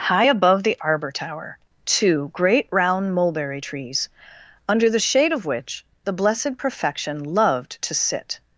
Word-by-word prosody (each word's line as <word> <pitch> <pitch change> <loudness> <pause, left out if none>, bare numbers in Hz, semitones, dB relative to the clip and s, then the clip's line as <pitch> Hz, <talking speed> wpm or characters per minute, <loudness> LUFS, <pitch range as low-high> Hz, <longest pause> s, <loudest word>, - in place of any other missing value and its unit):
High 190 +5 +4
above 195 -7 +5
the 220 - +1
arbor 155 -2 -1
tower - - -9 0.3
two 160 -9 +2
great 185 +9 +2
round 190 +1 +1
mulberry 155 -6 -1
trees 135 -2 -4 0.6
under 225 +2 +4
the 230 - +2
shade 275 +9 +4
of 265 - -4
which 125 -3 -6 0.2
the 200 - -2
Blessed 225 +8 -1
Perfection 150 - -4
loved 155 - 0
to - - -3
sit. - - -1
185 Hz, 145 wpm, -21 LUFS, 150-220 Hz, 0.6 s, above